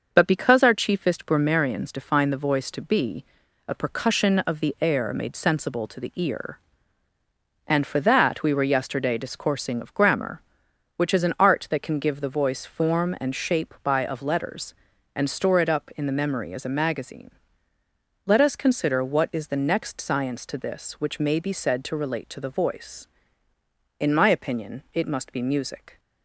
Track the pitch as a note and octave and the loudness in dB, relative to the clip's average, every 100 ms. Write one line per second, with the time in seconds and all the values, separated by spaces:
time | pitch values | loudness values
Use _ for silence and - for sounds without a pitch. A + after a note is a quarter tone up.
0 | _ - F3 F#3+ - B3+ B3+ A3 - G3 | _ 4 4 2 6 6 6 4 0 0
1 | F#3 E3 - D3+ D3 D#3+ C#3 G#2 - C#3 | 0 -2 0 2 2 2 0 -2 -6 -10
2 | - D3 C#3+ C#3 C#3+ C#3 - - - G#3 | 0 2 2 0 0 -2 -2 -10 -2 0
3 | A#2 D#2+ - _ _ _ - - D#3 - | 0 -6 -12 _ _ _ -10 -4 -4 0
4 | A#3 A3+ G3+ F#3+ F3 D#3 D#3 - E3 C#3 | 0 2 2 2 0 -2 -2 0 0 2
5 | A2+ B2 A#2+ - D#3+ D#3 C#3 B2 A2 - | 0 -4 -6 -2 0 0 -2 -6 -8 -8
6 | B2+ - E3+ - - - _ _ _ _ | -10 -4 -4 -4 -10 -16 _ _ _ _
7 | _ _ _ _ _ _ - D3 C#3 D3 | _ _ _ _ _ _ 0 0 2 0
8 | E3 B3+ C#3 - D#3 C#3 C#3 C3+ - C#3 | 4 6 4 2 0 0 2 2 0 -2
9 | B2+ A#2 C3 - D3+ C#3+ - A#2+ - - | -2 -2 -6 -6 -4 -4 -4 -6 -6 2
10 | G3+ B2+ - - _ _ _ _ _ - | 2 2 -4 -12 _ _ _ _ _ -4
11 | F3 F#3 F3 - G3 - - D3+ - D3+ | 0 2 0 4 4 4 0 -4 -2 -2
12 | D3+ C#3+ C#3 D3 C#3 C3 - - D#3+ E3 | -2 -2 -4 0 -2 -2 -12 -2 0 2
13 | F3 - C3 C3 - E3 D#3+ - C#3 C3+ | 0 -2 -4 -4 -2 -2 -2 -6 0 0
14 | - B2+ C#3 E3 - - - _ _ _ | 0 -4 -2 -2 -4 -10 -14 _ _ _
15 | _ - C#3+ - F#3+ F#3 E3 D3+ - - | _ -4 -4 0 2 4 2 0 -2 -6
16 | C#3+ C3+ D3 C3 E2+ G#2 C3 C#3 D#3+ C#3+ | -4 -2 -2 -2 -6 -8 -4 -2 0 -2
17 | A#2+ - - _ _ _ _ _ _ _ | -8 -16 -20 _ _ _ _ _ _ _
18 | _ _ - A3 C#4+ - C4+ A#3+ D#3 C3 | _ _ 2 4 4 4 0 2 0 0
19 | C3 D3 D#3+ E3 D3+ C#3 C#3 G#3 - - | 0 0 0 -2 -4 -2 0 0 -2 -12
20 | - C#3+ C3+ A#2 - C3+ A#2+ - - - | -4 -2 -2 -6 -8 -8 -8 -10 -12 -6
21 | D3+ - D3 D#3 G3 F#3+ D3 C3 - D#3 | -6 -2 -2 0 -2 -4 -2 -2 -4 -6
22 | C#3 A#2+ - - C3 D#3+ E3 - - - | -4 -6 -8 -10 -6 -2 -2 -2 -16 -20
23 | - _ _ _ _ _ _ _ _ _ | -20 _ _ _ _ _ _ _ _ _
24 | D3 D3+ G#3 F3 - A#2+ G2+ A#2 _ E3 | 0 4 4 2 -2 -6 -6 -12 _ -6
25 | D#3+ C#3 - B2 B2+ C#3+ B2+ - - _ | -4 -6 -6 -6 -2 -2 -4 -12 -20 _
26 | _ _ | _ _